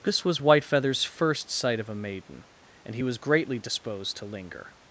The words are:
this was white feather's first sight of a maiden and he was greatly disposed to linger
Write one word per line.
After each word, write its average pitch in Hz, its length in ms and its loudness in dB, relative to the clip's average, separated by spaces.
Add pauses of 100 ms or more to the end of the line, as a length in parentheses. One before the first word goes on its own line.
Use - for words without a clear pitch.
this - 220 0
was 170 160 0
white 147 220 8
feather's 135 400 2
first - 520 -2
sight 120 240 0
of 107 80 -6
a 110 60 -8
maiden 98 500 -8 (420)
and 110 100 -8
he 127 80 -2
was 127 140 -2
greatly 139 420 2
disposed 104 580 -6
to - 80 -10
linger 98 480 -12 (180)